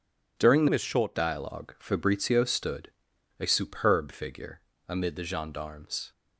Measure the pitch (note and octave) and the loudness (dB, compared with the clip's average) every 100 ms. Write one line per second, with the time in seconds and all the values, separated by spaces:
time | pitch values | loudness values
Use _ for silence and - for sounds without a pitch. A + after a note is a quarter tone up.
0 | _ _ _ _ A2+ C#3+ D3+ D3 - B2+ | _ _ _ _ 6 6 4 2 0 0
1 | G#2+ - E2 D2 C#2 D2+ - - - F#2 | 0 0 -2 -2 -8 -10 -14 -18 -4 0
2 | G2 G2+ - A#2+ B2 - E2 C#2 - _ | 2 2 2 2 2 -2 -4 -6 -10 _
3 | _ _ _ _ F2 - G2 - A2 F2+ | _ _ _ _ -2 0 -2 0 4 4
4 | D2 - C2+ - - - _ _ - F2+ | 0 -10 -10 -8 -12 -14 _ _ -6 -2
5 | F2+ D#2 E2+ F2 D#2 D2+ D2+ D2+ D2+ - | -2 -4 -4 -4 -4 -6 -8 -10 -10 -10
6 | - _ _ | -10 _ _